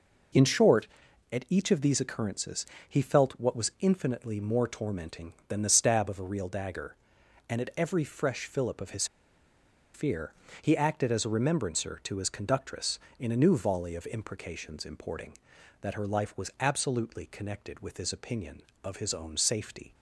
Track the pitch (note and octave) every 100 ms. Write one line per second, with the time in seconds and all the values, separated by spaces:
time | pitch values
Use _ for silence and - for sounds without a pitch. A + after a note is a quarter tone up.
0 | _ _ _ - C3+ - A3 A2+ - -
1 | - _ _ B2 - F#3 - F3 C#3+ C3
2 | C3+ - G#2+ - - - - - - C#3+
3 | C3 D3 C3+ - A#2+ A#2+ G#2+ _ F#3+ F#3
4 | C#3 A#2+ A2+ G#2 G#2 A#2 A#2 - G#2+ F#2+
5 | D#2+ - E2 - _ G2+ G2+ - B2 A2+
6 | G2+ F#2+ F#2 G2+ F2+ G2+ F#2+ F2 - -
7 | _ _ _ - - A#2 B2 - E3 F#3
8 | C#3 - C3+ A#2+ - - A#2+ - F#2+ G2
9 | - _ _ _ _ _ _ _ _ -
10 | D3 E2 D#2 _ - - - D3+ D3+ -
11 | B2 A2+ A2 A2 C3+ E3+ F2+ D#2 - E2
12 | - G2 F2+ - G2+ C3+ - - - -
13 | - - A#2+ A#2 E3 D3+ G#2 F2+ F2 E2+
14 | - A2+ - F#2+ - E2 - D2+ - D#2
15 | - D#2+ - - _ - - _ G#2 A2
16 | G#2 G#2 G#2 - F#2+ - C3+ C#3+ - A#2+
17 | A2+ - D#2+ - G#2 G2+ - - F#2+ -
18 | F#2 F#2+ - A#2 D#2 - _ _ G2 F#2+
19 | G#2+ E2+ D#2+ D2+ - A2 - - - _